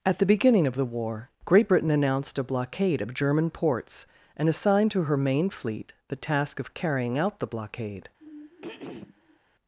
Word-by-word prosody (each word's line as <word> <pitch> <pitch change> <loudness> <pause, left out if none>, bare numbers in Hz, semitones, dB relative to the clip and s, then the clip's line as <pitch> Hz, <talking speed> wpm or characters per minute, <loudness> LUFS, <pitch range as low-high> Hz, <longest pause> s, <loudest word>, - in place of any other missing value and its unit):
At 190 -1 +1
the 195 - +3
beginning 210 -2 +5
of 130 - -1
the 135 +1 -1
war 115 0 -6 0.2
Great 205 +5 +6
Britain 180 -5 +3
announced 140 -1 0
a 135 - 0
blockade 135 - -2
of 115 +5 -7
German 145 +4 +1
ports 155 -8 -3 0.3
and 155 +2 0
assigned 205 +6 +3
to 190 -4 0
her 145 -1 0
main 140 +7 +1
fleet 110 - -9
the 140 - -6
task 145 0 -2
of 130 - -9
carrying 135 -7 -2
out 200 +5 -1
the - - -4
blockade. 105 -3 -9
145 Hz, 165 wpm, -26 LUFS, 125-180 Hz, 0.3 s, Great